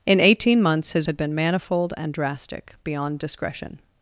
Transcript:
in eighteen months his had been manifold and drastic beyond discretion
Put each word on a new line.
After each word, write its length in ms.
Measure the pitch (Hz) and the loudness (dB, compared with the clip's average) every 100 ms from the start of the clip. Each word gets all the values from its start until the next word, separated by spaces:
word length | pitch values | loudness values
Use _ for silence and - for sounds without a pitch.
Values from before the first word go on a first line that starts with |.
| - | 4
in 120 | 196 | 6
eighteen 440 | 175 214 240 240 | 6 4 4 4
months 300 | 185 156 - | 4 2 0
his 140 | 165 | -2
had 120 | 156 151 | -2 -2
been 180 | 151 | -4
manifold 580 | 151 160 180 - 175 175 - | 0 0 -2 -2 -2 -2 -4
and 160 | 151 | -8
drastic 640 | 147 139 143 - - - - | -4 -4 -6 -12 -14 -14 -12
beyond 340 | 160 147 143 147 | -8 -6 -4 -6
discretion 640 | 151 - - - - - _ _ | -8 -6 -8 -8 -14 -14 _ _